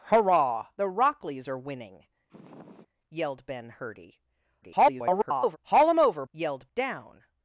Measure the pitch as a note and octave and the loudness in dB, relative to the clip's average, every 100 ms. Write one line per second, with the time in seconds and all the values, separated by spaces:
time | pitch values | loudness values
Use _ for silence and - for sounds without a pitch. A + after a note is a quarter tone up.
0 | - A3+ G3 F3 C3+ A2+ - - G3 F#3 | 2 2 4 2 2 -2 -8 -6 -4 0
1 | C4+ D4 F3 C3+ C3 C3 C3+ C3 G#2+ F#2 | -2 -2 -12 -10 -10 -10 -10 -12 -14 -20
2 | _ _ _ - - - - - _ _ | _ _ _ -20 -20 -20 -20 -20 _ _
3 | _ D#3 D3+ C3 - B2+ A#2 - B2 F#2 | _ -8 -8 -8 -10 -12 -12 -14 -14 -14
4 | F2 _ _ _ _ _ - F#3 C4+ B3+ | -20 _ _ _ _ _ -8 2 2 2
5 | F#3+ F#3+ - C#3 B3 D#3 - A3 D#4+ E4 | -2 0 0 0 -2 -4 2 4 6 6
6 | C#4+ D3+ C3+ D#3 D#3+ C3+ B2+ - C4 E3 | 2 2 -12 -6 -6 -6 -8 -6 -6 -8
7 | A2 F#2 _ _ | -14 -20 _ _